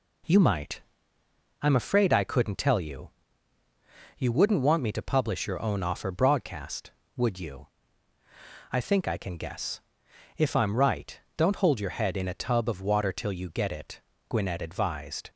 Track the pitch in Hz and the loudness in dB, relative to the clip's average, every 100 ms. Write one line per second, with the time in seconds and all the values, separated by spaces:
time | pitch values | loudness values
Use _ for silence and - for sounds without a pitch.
0 | _ _ - 196 143 80 - - _ _ | _ _ 4 6 6 2 -4 -12 _ _
1 | _ _ _ _ _ _ 147 131 - 202 | _ _ _ _ _ _ 2 2 4 2
2 | 190 113 101 - 113 95 143 107 78 67 | 4 2 2 0 0 0 0 0 -2 -8
3 | 80 _ _ _ _ _ _ _ _ - | -12 _ _ _ _ _ _ _ _ -20
4 | - _ 123 120 202 190 131 160 120 - | -20 _ 0 4 4 4 4 2 0 -4
5 | - 135 113 92 - 90 110 101 90 87 | 0 0 0 -4 -4 -2 0 0 -2 -2
6 | 95 90 131 143 - 85 71 - - _ | -6 2 2 2 -2 -10 -10 -12 -14 _
7 | _ - 120 92 82 67 69 _ _ _ | _ -2 -2 -2 -8 -10 -16 _ _ _
8 | _ _ _ - - - - 127 - 196 | _ _ _ -20 -20 -20 -4 -4 0 0
9 | 127 87 95 85 80 - - - _ _ | 0 -4 -6 -6 -8 -8 -10 -10 _ _
10 | _ - - - 151 139 104 110 135 78 | _ -20 -20 -2 0 2 2 2 2 0
11 | - - _ - 170 202 180 120 98 - | -8 -18 _ 0 0 2 2 2 -2 -2
12 | 104 92 92 87 - 120 117 92 98 104 | -2 0 -4 -4 0 0 0 -4 0 2
13 | 101 - 104 92 90 95 101 76 - - | 0 -2 -4 -4 -4 -4 -4 -4 -10 -18
14 | _ _ _ 110 98 85 82 90 98 76 | _ _ _ -2 -2 -4 -6 -2 -2 -2
15 | 76 - - | -8 -12 -12